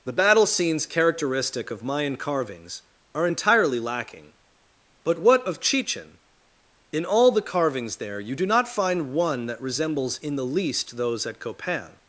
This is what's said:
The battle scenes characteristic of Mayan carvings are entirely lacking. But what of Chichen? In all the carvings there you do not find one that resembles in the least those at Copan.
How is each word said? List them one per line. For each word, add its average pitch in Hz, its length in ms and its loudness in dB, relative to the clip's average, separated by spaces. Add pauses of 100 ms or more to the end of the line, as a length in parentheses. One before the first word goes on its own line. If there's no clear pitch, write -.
The 127 100 -6
battle 202 340 4
scenes 165 400 0
characteristic 135 800 0
of 104 140 -8
Mayan 139 320 -4
carvings 101 680 -6 (320)
are 165 140 0
entirely 175 540 4
lacking. 113 520 -6 (720)
But 165 160 2
what 247 260 6
of 170 140 -4
Chichen? 90 600 -4 (760)
In 160 100 0
all 226 280 6
the 208 100 2
carvings 135 560 0
there 101 200 -6
you 107 160 -6
do 180 120 0
not 226 200 4
find 180 460 0
one 143 360 0
that 117 120 -6
resembles 131 580 -2
in 147 180 -4
the 131 100 -2
least 139 500 -2
those 120 300 -2
at 113 140 -8
Copan. 117 580 -8 (100)